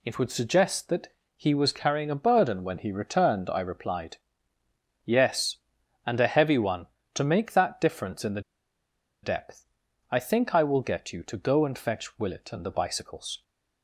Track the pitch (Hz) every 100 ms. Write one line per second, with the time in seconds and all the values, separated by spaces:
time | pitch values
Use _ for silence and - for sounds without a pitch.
0 | - - 123 - 120 175 190 - - 180
1 | - _ _ _ 156 143 143 - 147 147
2 | 151 143 233 240 147 95 92 90 107 98
3 | 104 185 175 104 90 92 90 87 107 87
4 | 82 - _ _ _ _ _ _ _ _
5 | - 120 127 - - - _ _ _ _
6 | - 120 120 156 156 139 98 90 - _
7 | _ - 143 180 226 - 185 - 160 -
8 | 98 - 107 101 - _ _ _ _ _
9 | _ _ - 92 - - _ _ _ _
10 | _ 127 - 226 247 170 151 139 120 87
11 | - 90 - 101 - 147 147 127 - -
12 | - - 104 82 - 92 87 87 87 -
13 | - - - - _ _ _ _